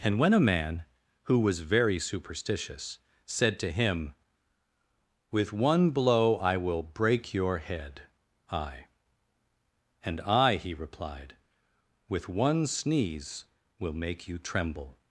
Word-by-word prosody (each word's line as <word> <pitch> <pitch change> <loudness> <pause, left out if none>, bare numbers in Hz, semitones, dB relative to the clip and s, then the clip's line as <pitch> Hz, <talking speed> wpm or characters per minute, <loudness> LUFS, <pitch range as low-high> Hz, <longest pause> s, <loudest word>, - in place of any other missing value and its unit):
And 105 -1 +2
when 165 - +6
a 225 - +7
man, 85 - +2 0.4
who 125 - +4
was 100 -6 +2
very 105 +3 +3
superstitious, - - -6 0.3
said - - +1
to - - -3
him," 85 -11 -1 1.2
With 105 -1 0
one 155 +10 +4
blow 120 -5 +4
I 95 0 +1
will 90 -2 -2
break 110 +9 0
your 95 -2 0
head;"" 80 -4 -10 0.5
I 75 -4 -7 1.2
And 80 - -5
I," 125 +5 +5
he 90 -3 -7
replied," 80 -1 -11 0.7
with - - -4
one 140 - +2
sneeze 130 - -2 0.3
will 80 - -5
make 85 +2 -6
you 85 -1 -8
tremble." 80 -7 -5
95 Hz, 125 wpm, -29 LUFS, 80-120 Hz, 1.2 s, a